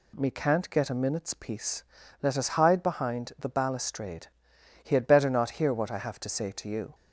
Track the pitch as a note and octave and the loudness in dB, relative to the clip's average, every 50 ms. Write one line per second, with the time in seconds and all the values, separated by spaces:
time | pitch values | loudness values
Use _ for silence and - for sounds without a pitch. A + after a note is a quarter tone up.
0 | _ _ - - C3+ C3 - - - D3 D3 F3 F3+ - - D#3 C#3 - C3 B2 | _ _ -8 -4 -4 -4 -4 -2 2 2 2 2 0 0 0 0 0 0 -2 -2
1 | C3 C3+ D3 E3 _ - - _ - - A2 G2+ - - - - _ _ _ - | -2 -2 -2 -4 _ -10 -12 _ -8 -10 -10 -8 -6 -8 -8 -10 _ _ _ -20
2 | - - - _ - C#3 B2+ C3+ B2 - - E3 D#3 E3 F#3 F3+ - F3+ D#3+ - | -20 -20 -14 _ -2 -2 0 0 -4 -2 2 4 6 6 6 4 2 -2 -2 0
3 | C#3 A#2+ A#2+ A#2+ A#2+ - - - - C3 - C3+ C3 C3 C3 B2 - - - - | -4 -2 -2 -4 -6 -8 -10 -8 -8 -2 -2 0 0 0 -2 -4 -6 -8 -8 -8
4 | A2 F#2+ E2+ E2 - - _ _ _ _ _ _ _ - - - _ - D3+ C3 | -8 -8 -8 -10 -14 -18 _ _ _ _ _ _ _ -20 -20 -20 _ 2 2 2
5 | A#2 - D3 D3 C#3 C3+ B2+ B2 A#2 - - - D#3+ C#3+ B2 A2 A2 G#2 A#2 G2 | 6 8 6 8 8 4 2 0 0 0 -2 -2 -2 0 0 -2 -4 -4 -6 -8
6 | A2+ A#2+ G#2 - - G#2 - - A2 G2 G2 - - G#2 G#2+ A2 F#2+ - - _ | -8 -8 -10 -10 -10 -10 -6 -6 -6 -6 -6 -8 -8 -6 -6 -6 -6 -8 -12 _
7 | _ _ | _ _